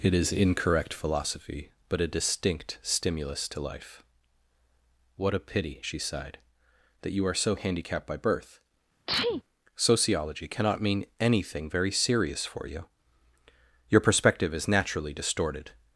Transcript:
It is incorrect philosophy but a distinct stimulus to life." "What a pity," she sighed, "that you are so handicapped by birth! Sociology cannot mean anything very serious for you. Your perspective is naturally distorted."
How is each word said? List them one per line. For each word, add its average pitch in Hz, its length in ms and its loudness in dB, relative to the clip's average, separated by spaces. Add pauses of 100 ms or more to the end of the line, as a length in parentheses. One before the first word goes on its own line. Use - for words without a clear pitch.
It 92 140 6
is 87 180 2
incorrect 87 600 2
philosophy 76 720 -4 (180)
but 87 140 -2
a 82 60 2
distinct - 760 -2
stimulus 76 680 -4
to - 120 -8
life." - 420 -10 (1160)
"What 95 160 2
a 95 60 0
pity," 80 420 -4
she - 160 -8
sighed, - 400 -8 (640)
"that 87 120 -6
you 98 120 2
are 90 80 0
so 101 220 0
handicapped 87 520 -4
by 73 100 -6
birth! - 440 -2 (1160)
Sociology 85 720 0
cannot 104 320 0
mean 101 240 0 (160)
anything 92 480 0
very 92 200 0
serious 101 560 0
for - 220 -10
you. 80 180 -10 (1000)
Your 107 140 8
perspective 98 520 4
is 80 140 -4
naturally 90 460 2
distorted." 73 580 -4 (240)